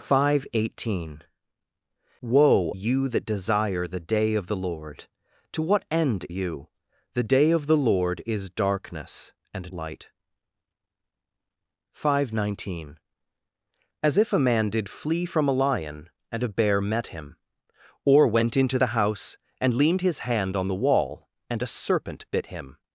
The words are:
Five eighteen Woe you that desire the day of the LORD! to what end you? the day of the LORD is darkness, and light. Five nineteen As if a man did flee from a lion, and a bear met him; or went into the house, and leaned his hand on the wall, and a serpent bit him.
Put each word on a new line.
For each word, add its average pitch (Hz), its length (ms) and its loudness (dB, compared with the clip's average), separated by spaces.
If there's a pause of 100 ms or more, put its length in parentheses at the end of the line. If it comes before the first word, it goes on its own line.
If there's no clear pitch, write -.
Five 143 540 2
eighteen 90 640 -4 (1000)
Woe 120 480 4
you 123 400 -2
that 113 160 -2
desire 104 600 0
the 87 140 -6
day 107 340 0
of 98 120 -2
the 98 100 -2
LORD! 80 480 -6 (480)
to - 80 -4
what 165 300 4
end 147 360 2
you? 87 420 -4 (440)
the 123 100 0
day 135 280 4
of 156 160 0
the 156 100 4
LORD 92 480 2
is 101 240 -4
darkness, 95 840 -4 (180)
and 87 200 -8
light. 80 380 -10 (1800)
Five 143 400 -2
nineteen 95 680 -6 (1040)
As 147 120 2
if 214 160 2
a 202 60 2
man 117 320 2
did 104 180 -2
flee 170 380 -4
from 151 220 0
a 135 100 2
lion, 82 520 -2 (220)
and 117 120 -4
a 117 60 -2
bear 101 300 2
met 107 280 -2
him; 73 300 -12 (680)
or 143 220 8
went 113 280 2
into 131 220 2
the 127 120 2
house, 107 500 -2 (240)
and 127 120 2
leaned 156 280 2
his 180 180 0
hand 101 380 -2
on 95 100 0
the 95 80 0
wall, 95 540 0 (200)
and 117 140 -2
a 123 100 -6
serpent - 560 -4
bit - 180 -2
him. 76 300 -12 (180)